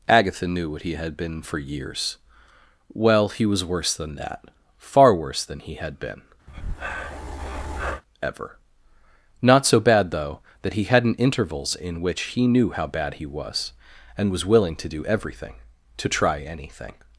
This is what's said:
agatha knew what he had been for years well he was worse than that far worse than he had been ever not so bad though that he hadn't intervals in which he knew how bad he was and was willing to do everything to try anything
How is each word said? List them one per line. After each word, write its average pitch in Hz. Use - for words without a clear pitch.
agatha 98
knew 87
what 76
he 82
had 80
been 82
for 78
years -
well 107
he -
was 101
worse 87
than 78
that -
far 135
worse 76
than 73
he 78
had 73
been -
ever -
not 131
so 117
bad 104
though 73
that 95
he 104
hadn't 120
intervals 90
in 85
which 87
he -
knew 120
how 80
bad 71
he 78
was -
and 104
was 90
willing 95
to 85
do 78
everything 76
to -
try 80
anything 73